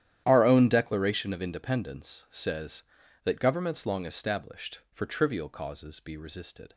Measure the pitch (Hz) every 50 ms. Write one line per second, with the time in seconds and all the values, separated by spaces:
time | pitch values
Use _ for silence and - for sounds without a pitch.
0 | _ _ _ _ _ 127 131 127 110 120 131 127 127 113 117 117 - - 107 98
1 | 98 101 104 - - 101 95 82 92 90 82 85 - - 131 123 92 - 67 67
2 | - - - - - _ - - - - 80 80 78 76 - - _ _ _ _
3 | _ _ _ _ _ 95 85 - - 131 139 175 180 175 151 - - 110 98 95
4 | 90 82 - - - 107 104 98 - - - - - - - - _ _ _ -
5 | 107 - - - 156 147 127 87 76 71 - - 76 71 73 - 78 76 76 -
6 | _ 80 80 76 78 78 - 92 90 - - - - - _